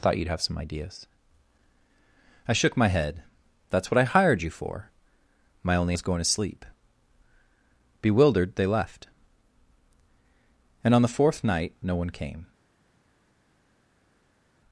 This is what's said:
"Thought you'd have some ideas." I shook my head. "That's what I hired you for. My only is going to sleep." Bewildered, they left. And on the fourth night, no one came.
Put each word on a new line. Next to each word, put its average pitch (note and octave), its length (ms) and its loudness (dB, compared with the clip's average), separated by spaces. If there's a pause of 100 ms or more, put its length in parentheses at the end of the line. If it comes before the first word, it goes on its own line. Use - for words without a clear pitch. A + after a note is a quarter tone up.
"Thought G#2 160 0
you'd E2+ 100 -4
have E2 140 -6
some E2 160 -6
ideas." D#2 500 -12 (1400)
I A#2+ 40 0
shook - 240 2
my A#2 120 4
head. D#2+ 340 -2 (480)
"That's F#2 200 0
what A#2 80 4
I B2 60 4
hired C3+ 380 2
you D#2+ 80 -6
for. - 400 -12 (720)
My F2 140 0
only F2 220 0
is E2+ 100 -4
going F2+ 180 -2
to E2+ 40 -4
sleep." - 420 -4 (1400)
Bewildered, G#2 540 4
they G2 100 0
left. G2+ 420 -4 (1800)
And A#2 100 6
on A#2+ 60 6
the A#2+ 80 4
fourth D3 340 0
night, E2+ 400 -2
no F2+ 140 -2
one F2 140 -4
came. D2+ 360 -10 (2250)